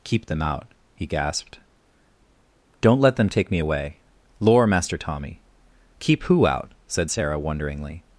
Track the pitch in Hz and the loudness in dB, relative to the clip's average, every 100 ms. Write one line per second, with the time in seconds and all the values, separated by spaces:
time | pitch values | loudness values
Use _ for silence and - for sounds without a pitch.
0 | - 113 - 80 78 69 - _ _ _ | -2 -4 -2 -4 -2 -4 -10 _ _ _
1 | 95 80 73 - - - _ _ _ _ | -6 -4 -4 -6 -12 -20 _ _ _ _
2 | _ _ _ _ _ _ _ _ 113 131 | _ _ _ _ _ _ _ _ 4 6
3 | 135 127 104 - 92 90 78 73 71 - | 4 4 0 0 0 -2 -2 -2 -6 -12
4 | _ _ _ _ 104 123 110 90 - - | _ _ _ _ 4 6 4 2 -2 -8
5 | - 73 71 82 _ _ _ _ _ _ | -8 -8 -10 -14 _ _ _ _ _ _
6 | - 151 - 180 92 65 - _ _ - | -2 -2 2 2 4 0 -8 _ _ -4
7 | 82 - 73 76 76 76 73 71 73 82 | -4 -2 -2 -2 -4 -4 -6 -8 -12 -14
8 | _ | _